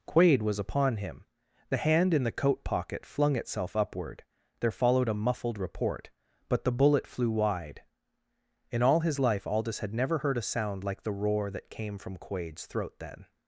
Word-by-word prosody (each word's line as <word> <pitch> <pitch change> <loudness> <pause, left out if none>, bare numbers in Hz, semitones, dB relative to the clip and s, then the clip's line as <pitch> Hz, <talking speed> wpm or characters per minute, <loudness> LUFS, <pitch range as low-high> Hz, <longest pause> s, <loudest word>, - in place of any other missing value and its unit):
Quade 165 -7 +7
was 105 -1 -1
upon 130 +5 +1
him. 100 -2 -8 0.4
The - - +1
hand 165 +3 +4
in 145 -4 +4
the 115 - 0
coat 140 +3 +1
pocket - - -4
flung 145 0 +2
itself 105 -5 -4
upward, 105 -2 -3 0.4
there 115 - +1
followed 125 +2 +3
a 110 - +2
muffled 120 +1 -1
report, 95 -3 -4 0.4
but - - 0
the 125 - +3
bullet 140 +3 +4
flew 120 -2 -1
wide. 100 -9 -1 0.9
In 120 +1 +1
all 140 +6 +6
his 160 -4 0
life 115 -7 +2
Aldous 110 +1 -1
had 105 -1 -5
never 130 +7 +1
heard 140 -3 0
a 120 - -1
sound 100 -3 -2
like 100 -1 -4
the 105 - -2
roar 105 0 0
that 95 - -10
came 105 -2 -6
from 95 -1 -9
Quade's 85 -6 -7
throat - - -5
then. - - -12
115 Hz, 185 wpm, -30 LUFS, 100-135 Hz, 0.9 s, Quade